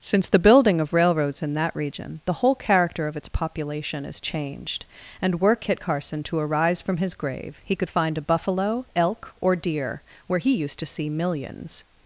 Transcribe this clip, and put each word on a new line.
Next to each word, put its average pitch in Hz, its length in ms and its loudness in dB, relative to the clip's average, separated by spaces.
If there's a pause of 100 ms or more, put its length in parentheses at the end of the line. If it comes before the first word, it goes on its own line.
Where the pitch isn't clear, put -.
"Since - 260 0
the 190 100 6
building 208 420 8
of 151 120 -2
railroads 160 500 2
in 147 100 -2
that 156 220 -2
region, 151 500 -6
the 175 80 0
whole 262 220 2
character 175 520 2
of 151 80 -6
its - 140 -10
population 151 760 -4
is 143 160 -8
changed, - 640 -6 (360)
and 180 180 0
were 202 160 4
Kit - 240 -4
Carson 151 460 -4
to 160 160 -4
arise 156 400 0
from 185 180 -2
his 180 160 -2
grave, - 520 -8
he 190 100 0
could - 140 -4
find 160 300 0
a 156 40 -4
buffalo, 190 640 0 (100)
elk 175 460 0
or 185 140 2
deer, 151 480 -4 (240)
where 180 120 0
he 254 160 2
used 151 240 -4
to 160 60 -6
see 151 240 -4
millions. 160 760 -6 (220)